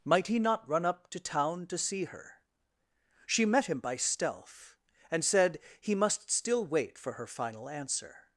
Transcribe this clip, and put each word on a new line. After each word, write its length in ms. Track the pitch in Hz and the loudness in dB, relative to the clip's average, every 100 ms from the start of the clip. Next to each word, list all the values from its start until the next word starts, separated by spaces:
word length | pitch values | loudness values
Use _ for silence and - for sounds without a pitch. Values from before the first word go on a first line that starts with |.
Might 240 | 143 175 190 | 4 4 4
he 120 | 233 | 2
not 280 | 220 220 131 | 2 0 0
run 180 | 156 | 2
up 260 | 175 175 _ | 2 -2 _
to 100 | 180 | -12
town 460 | - 151 147 175 175 | -2 0 0 -2 -6
to 120 | 180 | -4
see 280 | - 196 175 | -4 -4 -6
her? 300 | - - - _ _ _ _ _ _ _ _ - | -8 -18 -20 _ _ _ _ _ _ _ _ -4
She 200 | - 214 | 2 4
met 200 | 247 254 | 4 2
him 140 | 139 | -4
by 160 | 123 127 | -4 -2
stealth, 800 | - - 160 - - - - _ _ _ _ | -2 0 -2 -4 -16 -20 -20 _ _ _ _
and 140 | 165 | -2
said 340 | 156 202 180 156 - - | 4 6 4 2 -16 -10
he 140 | - | -2
must 360 | 196 202 - - | 2 2 0 -4
still 340 | - - 240 | -4 0 -2
wait 340 | 180 156 110 - | 2 0 -2 -6
for 160 | 131 | -8
her 120 | 117 113 | -8 -10
final 420 | - 117 110 135 | -6 -6 -6 -10
answer. 500 | 147 135 - - - _ | -10 -6 -6 -8 -20 _